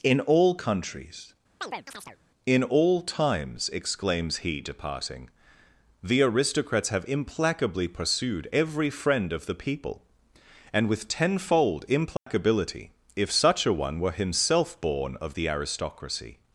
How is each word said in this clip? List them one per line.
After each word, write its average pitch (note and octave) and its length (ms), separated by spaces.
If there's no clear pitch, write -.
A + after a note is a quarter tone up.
"In C#3 160
all F3 360
countries, F2 760
in B2+ 180
all E3 380
times," F2 720
exclaims E2+ 640
he D2+ 240
departing, C2 680
"the B2 200
Aristocrats B2+ 680
have F#2+ 200
implacably C3+ 800
pursued F2 640
every D3+ 360
friend A#2+ 440
of - 140
the F2+ 80
People; - 460
and G#2+ 160
with G#2+ 220
tenfold D#3+ 800
implacability, A2 1000
if G2 160
such - 340
a A2 80
one D2 240
were F2 140
himself G2+ 680
born C#2 360
of D2+ 180
the E2 140
Aristocracy. D2 920